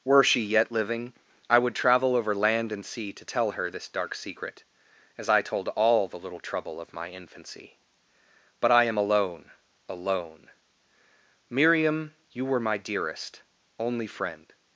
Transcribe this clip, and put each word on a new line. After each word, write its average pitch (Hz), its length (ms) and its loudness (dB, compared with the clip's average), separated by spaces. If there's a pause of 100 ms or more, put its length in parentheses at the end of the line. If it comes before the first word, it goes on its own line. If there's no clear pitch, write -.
Were 139 200 6
she 127 180 2
yet 107 300 2
living, 117 420 -2 (360)
I 120 100 6
would 123 160 0
travel 127 400 2
over 107 180 0
land 110 380 0
and 101 140 -6
sea 104 280 -8
to - 120 -18
tell 117 260 0
her 92 180 -4
this 90 200 -10
dark 90 260 -6
secret, - 480 -10 (540)
as 107 120 -4
I 107 120 6
told 101 280 -4
all 110 380 4
the 87 120 -12
little 90 200 -10
trouble 85 420 -8
of 82 120 -14
my 85 160 -8
infancy. - 680 -16 (840)
But 117 120 4
I 120 140 6
am 113 120 0
alone 101 540 0 (400)
alone! 90 560 -4 (1000)
Miriam, 156 640 2 (180)
you 127 140 -4
were 131 160 0
my 110 160 0
dearest, 95 640 -6 (360)
only 117 300 -4
friend. 82 460 -8 (220)